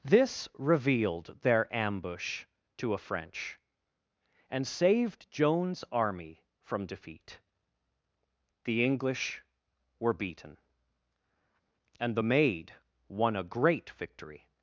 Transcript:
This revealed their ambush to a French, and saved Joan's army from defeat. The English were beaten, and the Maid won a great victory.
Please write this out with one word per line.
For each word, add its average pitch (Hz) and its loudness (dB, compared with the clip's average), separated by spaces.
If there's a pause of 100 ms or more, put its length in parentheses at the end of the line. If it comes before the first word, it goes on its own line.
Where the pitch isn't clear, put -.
This 226 4 (100)
revealed 131 0
their 113 4
ambush 98 -4 (320)
to 113 -2
a 98 -2
French, - -8 (920)
and 131 -2
saved 208 0
Joan's 170 2
army 92 -2 (140)
from 101 -4
defeat. 85 -14 (1200)
The 117 2
English 131 -2 (560)
were 117 2
beaten, 82 -8 (1400)
and 117 -2
the 113 2
Maid 113 2 (340)
won 107 -2
a 95 -4
great 123 0
victory. - -14 (140)